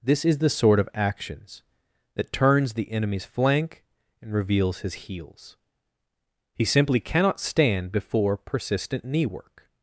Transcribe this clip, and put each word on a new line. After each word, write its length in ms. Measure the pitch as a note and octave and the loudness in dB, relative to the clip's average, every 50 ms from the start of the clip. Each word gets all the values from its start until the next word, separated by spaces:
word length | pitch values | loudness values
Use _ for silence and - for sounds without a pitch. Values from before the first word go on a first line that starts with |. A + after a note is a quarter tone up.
| - | 2
This 220 | A#2 D3 C#3+ - | 0 0 2 2
is 140 | E3 D#3 C#3 | 0 2 2
the 100 | D#3+ D3 | 2 0
sort 300 | - - - A2 G#2 G2+ | 2 4 6 6 6 6
of 100 | G2 - - | 2 -2 -2
actions 680 | G#2+ G#2 G2+ - - - - E2 C#2+ - - - - _ _ _ _ _ _ _ _ _ _ _ | -2 -2 -2 -2 -4 -10 -12 -12 -12 -14 -20 -20 -20 _ _ _ _ _ _ _ _ _ _ _
that 180 | - G#2 _ - | -6 -6 _ -2
turns 400 | - C3+ C3+ C#3 C#3+ C#3 B2 G#2+ | 2 2 4 4 4 2 0 -4
the 180 | A2+ G#2 - | -6 -6 -4
enemy's 340 | A2 A2 A2 G#2 G2+ F#2+ - | -2 -2 -2 -2 -2 -6 -6
flank, 600 | - _ - B2+ C3+ C#3 D3 D#3+ D#3+ - _ _ _ _ _ _ _ _ _ | -8 _ 0 2 2 2 2 -2 -4 -10 _ _ _ _ _ _ _ _ _
and 120 | - A2 G#2+ | -10 -4 -2
reveals 460 | G#2 G2 F#2+ G2+ G2 F#2+ F#2 F2+ - | -2 0 2 2 2 2 0 -2 -4
his 140 | - F#2+ - | -8 -8 -8
heels. 640 | - - - F#2+ F2 D#2+ C#2 - - - - - _ _ _ _ _ _ _ _ _ _ _ _ _ _ _ _ _ _ _ _ | -10 -12 -12 -12 -12 -12 -16 -18 -20 -20 -20 -20 _ _ _ _ _ _ _ _ _ _ _ _ _ _ _ _ _ _ _ _
He 120 | - A#2 | -4 -4
simply 340 | - - C#3 C#3+ C#3+ C3 A#2 | 2 2 2 4 4 2 0
cannot 400 | - - - D#3+ F#3+ G3 - - | 0 0 0 2 2 2 0 -2
stand 520 | - - - E3 D3+ B2 G2+ F#2+ F2+ F#2 | -10 -2 0 2 2 2 2 -2 -4 -2
before 460 | G2+ G#2 - _ - A2+ G2+ G2+ G2+ | -4 -4 -4 _ -2 0 0 0 -2
persistent 680 | - _ - - B2 - - G3+ F#3 - - - B2 - | -4 _ -6 -6 -6 -4 -4 -4 -4 -4 -6 -8 -8 -6
knee 220 | B2+ C#3 D#3+ D#3+ | -4 -2 -2 -2
work. 460 | A2+ F#2 - - _ _ - _ _ _ _ | -2 -4 -10 -14 _ _ -20 _ _ _ _